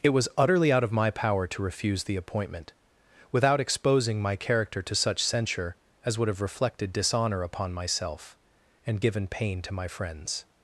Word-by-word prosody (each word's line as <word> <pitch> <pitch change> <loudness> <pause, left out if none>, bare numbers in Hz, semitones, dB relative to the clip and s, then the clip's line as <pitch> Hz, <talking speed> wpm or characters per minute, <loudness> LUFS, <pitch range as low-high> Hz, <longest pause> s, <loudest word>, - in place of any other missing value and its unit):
It 145 - +8
was 130 -4 +3
utterly 175 -5 +6
out 125 -1 +5
of 115 - 0
my 110 -1 +3
power 100 -4 0
to 90 - -6
refuse 95 +1 -2
the 105 - -3
appointment, 95 -2 -6 0.6
without 140 +3 +5
exposing 130 -4 +2
my 100 0 0
character 110 0 0
to 105 +3 -6
such - - +3
censure 95 -7 0 0.3
as 120 -2 -1
would 115 0 +1
have 105 -2 -2
reflected 105 0 -2
dishonor 105 -1 +1
upon 90 +1 -5
myself, 90 0 -3 0.5
and 110 -4 -2
given 105 -4 0
pain 95 -2 -4
to 100 +3 -8
my 90 -1 -5
friends. 80 -4 -6
105 Hz, 175 wpm, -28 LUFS, 95-115 Hz, 0.6 s, It